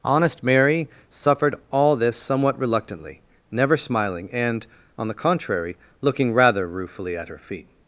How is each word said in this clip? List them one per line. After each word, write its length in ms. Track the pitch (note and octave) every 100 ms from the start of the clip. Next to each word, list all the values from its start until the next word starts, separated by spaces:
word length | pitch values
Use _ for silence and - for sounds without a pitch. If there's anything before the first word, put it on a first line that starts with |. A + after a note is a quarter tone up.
Honest 400 | A#2+ C#3+ E3 -
Mary 460 | B2 C3 C#3 D#3+ D3 - _
suffered 460 | - D3 C#3 D3 - _
all 240 | C3+ D3
this 220 | C#3 A#2 A#2
somewhat 400 | - C3+ C#3 -
reluctantly, 640 | B2+ A2+ - E2+ D#2 C2+ _ _ _
never 260 | A2+ C#3 D3
smiling, 520 | - A#2 G#2 F2 G2
and, 340 | B2 A#2+ A2+ - _ _ -
on 100 | A2
the 80 |
contrary, 640 | G#2+ D#3+ F3+ - F#2+ E2+ - _ _
looking 320 | C#3 C3 B2+
rather 340 | A2+ B2+ G2+ F2
ruefully 500 | F2+ F2+ - F#2 E2+
at 120 | E2+
her 100 | D#2
feet. 300 | - F#2+ - _